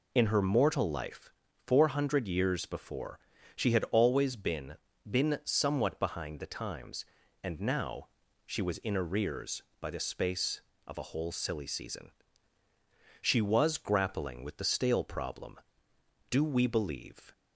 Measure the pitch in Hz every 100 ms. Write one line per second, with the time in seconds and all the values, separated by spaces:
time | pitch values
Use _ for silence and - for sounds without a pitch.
0 | _ 127 107 104 95 110 147 160 95 69
1 | 50 - - _ _ _ - 131 151 135
2 | 143 147 104 90 92 90 - 85 - 69
3 | 60 - _ _ - - 123 113 107 113
4 | 120 131 139 120 95 78 67 87 _ _
5 | 107 120 151 147 - - 147 147 101 -
6 | 92 87 76 76 - - 107 76 53 -
7 | - _ _ _ 95 78 107 143 73 58
8 | - _ _ _ - - 90 82 113 101
9 | 85 101 95 67 57 - _ _ 80 82
10 | - - 92 92 - - _ _ - -
11 | - 80 82 - - 78 69 - 58 -
12 | - _ _ _ _ _ _ _ _ _
13 | _ - - 120 101 110 156 - - 101
14 | 95 - 69 62 69 - - - 127 110
15 | 80 - 65 - - - _ _ _ _
16 | _ _ _ 135 156 127 123 113 98 65
17 | - - - _ _